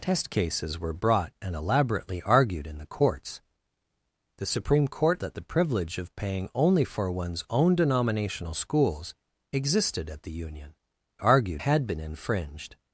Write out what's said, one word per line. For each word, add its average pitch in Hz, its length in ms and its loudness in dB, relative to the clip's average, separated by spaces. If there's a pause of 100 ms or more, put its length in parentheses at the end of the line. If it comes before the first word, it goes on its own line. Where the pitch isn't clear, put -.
Test - 300 -2
cases 82 480 -2
were 82 140 -4
brought 98 380 2 (120)
and 92 120 -4
elaborately 98 680 0
argued 101 420 4
in 76 140 -10
the 76 80 -10
courts. - 520 0 (1000)
The 98 80 -6
Supreme 143 400 2
Court 165 340 0
that - 160 -8
the - 80 -8
privilege 120 560 -2
of 90 160 -10
paying 95 400 -4
only 165 280 4
for 98 280 -2
one's 90 400 -4
own 165 240 4
denominational 113 800 0
schools 90 580 0 (400)
existed 139 560 -2
at 76 140 -12
the - 80 -10
union, 78 420 -8 (460)
argued 104 420 2
had 139 320 0
been 82 100 -2
infringed. 78 800 -6 (160)